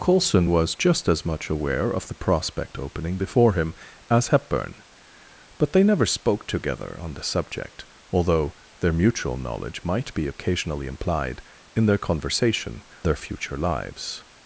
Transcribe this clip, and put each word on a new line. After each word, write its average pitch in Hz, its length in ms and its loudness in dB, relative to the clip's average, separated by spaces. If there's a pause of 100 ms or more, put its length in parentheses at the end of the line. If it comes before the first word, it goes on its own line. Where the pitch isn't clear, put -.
Coulson 135 480 4
was 82 280 4
just - 340 2
as 82 160 2
much 80 240 -4
aware 76 420 0
of 92 160 -4
the - 60 -10
prospect - 680 -2
opening 80 380 -6
before 107 360 4
him 82 220 -2 (340)
as 120 200 4
Hepburn; 53 520 -2 (760)
but - 160 0
they 190 100 6
never 196 220 4
spoke - 420 -2
together 58 520 -4
on 80 160 -8
the - 80 -12
subject, - 600 -6 (260)
although 85 460 2 (240)
their 87 140 2
mutual 82 420 2
knowledge 58 480 -8
might 98 300 -4
be 80 120 -2
occasionally 73 600 -2
implied 69 540 -4 (340)
in 113 100 4
their 101 120 6
conversation 85 880 -2 (180)
their 78 120 2
future - 420 -10
lives. 69 680 -6 (200)